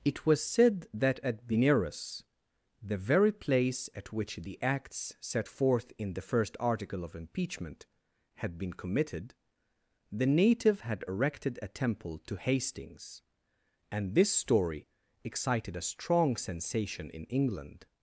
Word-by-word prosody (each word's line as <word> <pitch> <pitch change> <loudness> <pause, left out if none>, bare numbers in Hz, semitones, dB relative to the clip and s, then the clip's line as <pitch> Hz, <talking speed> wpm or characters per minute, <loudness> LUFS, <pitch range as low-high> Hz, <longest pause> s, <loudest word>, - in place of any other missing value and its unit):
It 145 -1 -1
was 155 -1 +5
said 230 -6 +5
that 130 +4 +2
at 120 -2 -4
Benares, 125 +5 +2 0.6
the 105 0 -4
very 185 - +5
place 130 -10 +1
at 100 - -12
which 110 -1 -4
the 95 +3 -11
acts 135 +2 -2
set - - -3
forth 125 -3 +1
in 100 -3 -5
the 95 - -6
first 110 +2 0
article 110 -6 -2
of 85 - -11
impeachment 85 - -7 0.5
had 85 - -6
been 90 0 -6
committed, 140 - -3 0.8
the 120 +5 0
native 215 - +5
had 110 -5 -5
erected 135 +6 -2
a 105 - -7
temple 95 -7 -4
to 105 +1 -8
Hastings; 130 +6 -3 0.7
and 100 -2 -4
this 195 +2 +6
story 85 - +2 0.4
excited 115 -7 -2
a 90 - -6
strong 145 - +2
sensation 95 +5 -4
in 80 0 -11
England. 130 -4 -2
115 Hz, 135 wpm, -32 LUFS, 95-140 Hz, 0.8 s, this